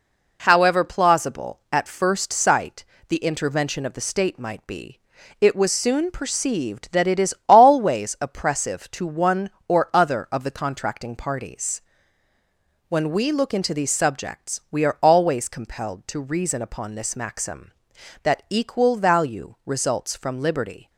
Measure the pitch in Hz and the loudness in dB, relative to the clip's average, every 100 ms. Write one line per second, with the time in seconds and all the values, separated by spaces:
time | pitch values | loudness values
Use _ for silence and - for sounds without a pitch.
0 | _ _ _ _ - 175 180 180 170 - | _ _ _ _ 4 6 6 4 -2 2
1 | 175 165 139 - - - _ 147 - - | 4 4 0 -8 -12 -14 _ -4 -4 -2
2 | 185 190 - - - 139 82 - _ _ | -2 -2 -4 -2 2 2 -2 -16 _ _
3 | _ 165 165 156 147 147 147 - 135 123 | _ -4 -2 -2 -2 -2 -4 -4 -8 -8
4 | - - 190 - 117 107 - 90 57 - | -6 -2 -2 -4 -12 -12 -12 -12 -14 -20
5 | _ _ - _ 208 190 190 - 247 277 | _ _ -20 _ 2 4 0 2 0 0
6 | 359 - 277 - 277 208 120 101 - 175 | -2 -6 -8 -4 -2 -2 -4 -8 -2 0
7 | 175 185 190 - - 214 254 285 196 117 | 2 2 0 -2 8 10 10 8 2 -2
8 | 104 - 139 - 160 135 120 92 - - | -6 -8 -10 -4 -4 -2 -6 -8 -10 -10
9 | 175 151 180 185 196 _ - 170 - 175 | -8 0 0 0 -4 _ 0 0 2 2
10 | 160 120 - 135 135 - 143 131 110 - | 2 0 -4 -6 -6 -6 -8 -4 -6 -6
11 | 120 117 - 135 101 - - - _ _ | -12 -10 -8 -8 -8 -10 -8 -8 _ _
12 | _ _ _ _ _ _ _ _ _ 160 | _ _ _ _ _ _ _ _ _ -4
13 | 156 180 262 294 269 202 185 147 143 - | -2 -2 -2 -2 -2 -2 -2 -4 -4 0
14 | 156 139 - - - - _ 151 151 - | -2 -2 -12 -12 -12 -12 _ -2 -2 2
15 | 156 175 170 127 - - 113 - 110 95 | 4 6 4 -2 -6 -10 -12 -10 -10 -10
16 | - 151 135 165 180 131 113 - 107 107 | -10 -10 -6 -4 -4 -4 -6 -10 -10 -8
17 | 110 123 113 - - 76 - _ _ _ | -10 -8 -10 -8 -10 -10 -18 _ _ _
18 | - - 151 139 _ 208 233 - 247 233 | -20 -4 -2 -2 _ -4 -4 0 2 2
19 | 190 170 151 104 - - - 135 143 117 | 2 4 2 -6 -14 -16 -8 -4 -2 -2
20 | - - 135 127 147 131 101 - _ | -6 -8 -8 -4 -4 -4 -6 -10 _